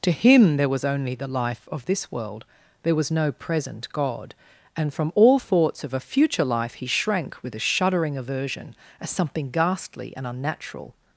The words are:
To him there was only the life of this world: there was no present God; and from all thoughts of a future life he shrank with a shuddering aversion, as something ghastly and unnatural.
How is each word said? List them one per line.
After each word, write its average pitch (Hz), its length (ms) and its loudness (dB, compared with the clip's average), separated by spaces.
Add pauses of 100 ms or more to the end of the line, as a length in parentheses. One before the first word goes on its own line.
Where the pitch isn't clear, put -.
To 175 100 0
him 214 460 6
there 143 120 2
was 131 140 0
only 139 300 -2
the 135 140 -8
life 123 440 -4
of 147 140 -8
this - 260 -4
world: 110 360 -8 (380)
there 165 120 2
was 151 140 0
no 160 220 0
present 131 600 -6
God; 127 420 -4 (420)
and 151 180 -2
from 156 200 -2
all 247 260 8
thoughts - 420 0
of 127 100 -6
a 131 80 -2
future 285 440 0
life 117 300 0
he - 120 -10
shrank - 560 -4
with 117 140 -8
a 110 40 -8
shuddering 175 560 0
aversion, 135 600 -6 (240)
as - 100 -8
something 143 400 -4
ghastly 160 680 -2
and 131 100 -8
unnatural. - 680 -8 (220)